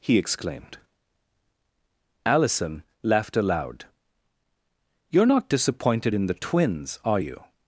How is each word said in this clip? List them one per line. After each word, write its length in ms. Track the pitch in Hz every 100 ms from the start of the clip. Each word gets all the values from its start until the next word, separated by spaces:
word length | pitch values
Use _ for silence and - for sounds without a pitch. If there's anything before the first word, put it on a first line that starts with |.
he 160 | - 110
exclaimed. 600 | - - 87 69 - - _ _ _ _ _ _ _ _ _ _ _ _ _ _
Allison 580 | 110 147 139 - 82 78 - _
laughed 340 | 110 107 104 113
aloud. 480 | 98 85 65 60 - _ _ _ _ _ _ _ _ _ _ _ _
"You're 200 | 165 233
not 200 | 269 -
disappointed 680 | 131 - - 127 113 113
in 140 | 107 95
the 100 | 90
twins, 640 | - 170 151 82 69 -
are 160 | 113 104
you?" 280 | 76 64 - _